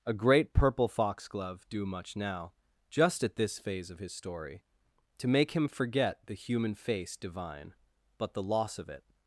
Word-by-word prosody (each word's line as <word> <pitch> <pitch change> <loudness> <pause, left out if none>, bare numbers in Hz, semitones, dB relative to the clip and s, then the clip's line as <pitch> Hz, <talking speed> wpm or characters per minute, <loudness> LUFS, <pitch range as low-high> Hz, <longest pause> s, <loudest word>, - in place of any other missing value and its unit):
A 115 - -1
great 130 +8 +6
purple 130 -3 +5
foxglove 95 -2 -3
do 105 -3 -4
much 95 +2 -7
now, 90 -4 -5 0.4
just 165 0 +4
at 120 - 0
this 110 -2 0
phase 95 -3 -6
of 90 - -15
his 90 -3 -9
story, 85 -4 -9 0.6
to - - -3
make 140 +4 +5
him 160 -4 +2
forget 135 -1 0
the - - -9
human 115 +1 -1
face 100 -3 -4
divine, 85 -6 -10 0.4
but - - -4
the 100 - -3
loss 110 +2 -1
of - - -11
it. - - -12
105 Hz, 175 wpm, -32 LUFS, 95-120 Hz, 0.6 s, great